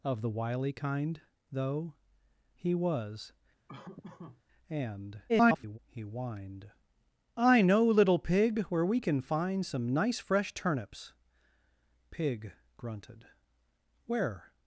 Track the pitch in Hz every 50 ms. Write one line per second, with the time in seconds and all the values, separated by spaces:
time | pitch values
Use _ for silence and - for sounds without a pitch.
0 | - 143 131 110 107 117 107 113 113 117 123 127 135 139 135 - 151 139 139 143
1 | 147 156 165 151 _ _ _ _ _ _ 135 131 135 135 143 151 165 170 - _
2 | _ _ _ _ _ _ _ _ _ _ _ _ - 175 175 175 175 175 160 123
3 | 107 104 107 110 - - _ _ _ _ _ _ _ _ 135 123 - 180 - -
4 | - 180 - _ 175 135 123 _ _ _ _ _ _ _ 160 151 131 113 104 98
5 | 98 101 101 104 - - 233 220 233 233 220 - - 107 104 110 _ _ _ 120
6 | 107 104 107 120 127 123 110 101 98 98 98 95 101 101 _ _ _ _ _ _
7 | _ _ _ _ _ _ _ - 233 254 254 240 196 180 196 220 233 233 220 208
8 | 202 185 180 160 - - 175 196 214 233 214 226 185 - 180 165 170 180 226 247
9 | - - 151 131 127 - 156 156 175 185 196 196 180 - - 127 117 120 127 151
10 | 190 247 226 - - - 190 196 202 - _ - - 185 156 127 101 - - -
11 | - - _ _ _ _ _ _ _ _ _ _ _ _ _ _ _ _ _ _
12 | _ _ - - 160 151 123 110 107 101 - _ _ _ _ - - 117 110 104
13 | - - 110 110 - - _ _ _ _ _ _ _ _ _ _ _ _ _ _
14 | _ - 233 240 185 120 98 90 - - _ _ _